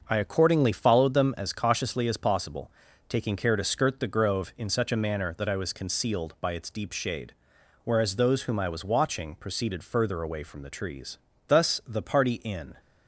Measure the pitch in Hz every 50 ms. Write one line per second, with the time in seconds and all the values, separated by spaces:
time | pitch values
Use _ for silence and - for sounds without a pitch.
0 | - - 110 107 101 - - - 160 165 165 156 139 117 104 - - 123 117 123
1 | 131 135 131 143 135 135 - - 101 92 - - - 117 117 - 135 113 - 127
2 | 120 117 110 - - 113 98 92 - - 73 71 67 - _ _ _ - _ _
3 | _ _ - 120 - 110 101 95 - 117 110 98 92 - - - 135 135 135 _
4 | 127 98 - 110 110 104 98 95 90 - - - 117 101 - - 101 - 120 110
5 | 107 107 104 101 95 87 82 - 104 101 98 95 92 - - - 98 90 - -
6 | - 120 104 90 82 80 - _ - 90 87 85 - - _ 110 104 87 - -
7 | - 101 85 71 62 58 _ _ _ _ _ _ _ _ _ _ _ 120 117 113
8 | 113 101 95 101 123 123 135 127 - - 117 104 95 90 82 80 92 95 110 127
9 | 156 151 - - 82 78 85 _ - 98 - - 120 110 92 82 - - - 120
10 | 113 98 95 82 82 80 82 78 71 - - 76 69 69 - - 107 87 71 67
11 | 64 - - _ _ _ _ _ _ - 147 160 165 - - - _ - 104 107
12 | 92 - - 143 131 127 120 - - 113 98 85 73 65 - - _ _ _ _
13 | _